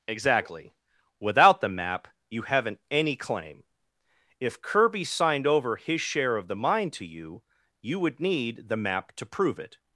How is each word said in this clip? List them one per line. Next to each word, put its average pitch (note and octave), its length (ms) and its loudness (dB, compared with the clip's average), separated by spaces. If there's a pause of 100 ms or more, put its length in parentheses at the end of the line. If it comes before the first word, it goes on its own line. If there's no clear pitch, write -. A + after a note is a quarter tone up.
"Exactly. G#2+ 640 0 (460)
Without D3 420 8
the G#2 80 0
map, F2+ 380 -6 (220)
you A2+ 140 -6
haven't A#2 360 -2 (100)
any D3 260 0
claim. D#2+ 480 -8 (760)
If A#2+ 220 -6
Kirby G#3 420 2
signed D3 420 0
over C#3 300 2
his D#3+ 260 -4
share B2+ 360 0
of F#2+ 100 -6
the G2 80 -4
mine E3 360 -2
to - 140 -12
you, E2 380 -14 (380)
you D#3+ 180 -6
would D#3+ 200 -2
need C3 500 -4
the A2 80 0
map F#2+ 400 -2
to - 80 -10
prove - 340 -2
it." - 180 -14 (180)